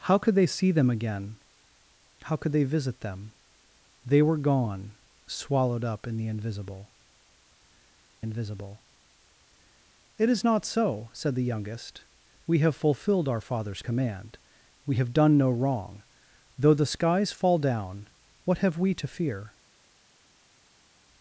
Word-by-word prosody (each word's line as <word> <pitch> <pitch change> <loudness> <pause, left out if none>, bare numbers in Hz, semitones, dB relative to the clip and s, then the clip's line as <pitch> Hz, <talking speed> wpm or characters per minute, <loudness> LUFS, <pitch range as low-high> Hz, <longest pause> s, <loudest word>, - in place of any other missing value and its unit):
How 190 +1 +6
could 210 +2 +2
they 190 -2 +5
see 185 +1 +2
them 150 -7 +4
again? 110 -3 -4 0.9
How 155 - -2
could 155 0 -4
they 150 -1 +4
visit 135 -3 -2
them? 105 +1 -10 0.7
They 145 +4 +5
were 160 +1 +3
gone 115 -9 -1 0.3
swallowed 125 -4 -1
up 110 0 -6
in 115 -1 -5
the 110 0 -4
invisible 105 -3 -8 1.3
invisible.' 105 -2 -9 1.4
It 220 +1 +3
is 240 -5 +2
not 225 -2 +3
so,' 120 - -1
said 150 -4 -3
the 125 -1 -1
youngest.' 110 -1 -8 0.4
We 165 0 +3
have 155 -2 +3
fulfilled 155 +2 +1
our 115 -3 -1
father's 110 -4 -6
command. 115 -4 -4 0.5
We 140 - 0
have 125 -2 -1
done 150 0 +7
no 135 -2 +4
wrong; 120 -6 -2 0.6
though 150 +4 +7
the 150 -1 +1
skies 175 +8 +1
fall 180 -2 +2
down, 105 -8 -3 0.4
what 185 -1 +2
have 185 -4 0
we 190 0 +2
to 145 - -6
fear? 120 - -6
130 Hz, 135 wpm, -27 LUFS, 110-155 Hz, 1.4 s, done